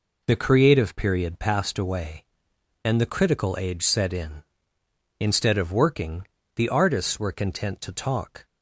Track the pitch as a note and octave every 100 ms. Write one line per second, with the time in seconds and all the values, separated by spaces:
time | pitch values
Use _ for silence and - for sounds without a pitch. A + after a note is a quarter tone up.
0 | _ _ - A#2 - C3+ C3+ C#3 G#2+ -
1 | G#2 F#2 E2+ E2+ A2+ G2+ F#2 - F#2 F#2
2 | D#2+ D#2 _ _ _ _ _ _ A2+ A#2
3 | A#2 - F#3+ D3+ G2 F#2 F#2 F2 - -
4 | F#2 F2+ D#2+ D#2 _ _ _ _ _ _
5 | _ _ G#2+ - A#2 G#2 E2+ G2 D#3+ -
6 | D#2+ E2+ - _ _ - A#2 C3 F#3 A2+
7 | - - G#2 - G2 - G#2 F#2 - F#2+
8 | C3+ B2 - - _ _